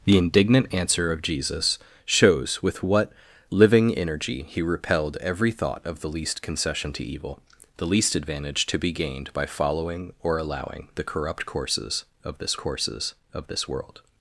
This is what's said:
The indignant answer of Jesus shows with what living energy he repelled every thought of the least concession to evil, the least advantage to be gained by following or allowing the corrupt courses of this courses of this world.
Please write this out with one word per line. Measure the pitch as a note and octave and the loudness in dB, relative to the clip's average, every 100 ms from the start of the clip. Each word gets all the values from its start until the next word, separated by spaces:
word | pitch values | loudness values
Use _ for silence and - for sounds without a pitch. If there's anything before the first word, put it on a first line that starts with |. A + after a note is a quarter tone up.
The | - G2 | 6 4
indignant | F2 G#2 G2+ B2+ - | 6 4 6 4 4
answer | F#2 F2 - E2+ | -2 0 0 0
of | D#2+ | -2
Jesus | D#2+ D2 C#2+ D#2+ - - - - | -4 -4 -4 -2 -2 -2 -10 -18
shows | - - G#2+ D#2 B1+ - | -2 6 6 6 -2 -2
with | F#2 - | -2 -2
what | F#2 G#2 G#2+ - - - _ | 2 2 2 -8 -20 -20 _
living | F#2 G#2+ A2+ A2+ | 6 8 8 4
energy | - E2+ D2+ - C2 D#2+ | 0 -4 -4 -6 -6 -6
he | - | -4
repelled | E2+ E2+ - E2+ D2+ D2 | -2 -2 0 0 0 -4
every | F2+ F2+ A2+ | -6 0 0
thought | A2+ C#2+ - - | 0 -4 -4 -8
of | D#2+ | -8
the | D#2 | -6
least | D#2+ D#2 - | -6 -6 -8
concession | - D#2 D#2+ D2 D#2 | -6 -4 -2 -4 -6
to | C#2+ | -6
evil, | - C#2+ - - _ _ - - | -8 -8 -10 -12 _ _ -20 -6
the | E2+ | 2
least | G#2 - E2+ | 2 4 0
advantage | D2+ D2 C#2+ C#2 - | -4 -6 -6 -4 -2
to | D#2+ | -2
be | F2+ | -2
gained | D#2+ D#2 C2 C2+ | -2 -4 -6 -6
by | D2 D2 | -6 -6
following | - D2 D#2+ E2 E2+ F2+ - | 0 0 0 -2 -6 -10 -6
or | F2 D#2+ | -2 -2
allowing | D#2 C#2 - - - - | -2 -6 -8 -10 -10 -8
the | |
corrupt | - - D2+ - - | -6 -4 -4 -6 -6
courses | - C2 - G#1+ - - _ | -6 -4 -4 -4 -8 -10 _
of | - - | -12 -8
this | - - | -6 -6
courses | - C#2 - G#1+ - - _ | -6 -4 -6 -4 -8 -10 _
of | - D2+ | -12 -8
this | - - | -8 -4
world. | C2+ - - _ _ | -6 -8 -18 _ _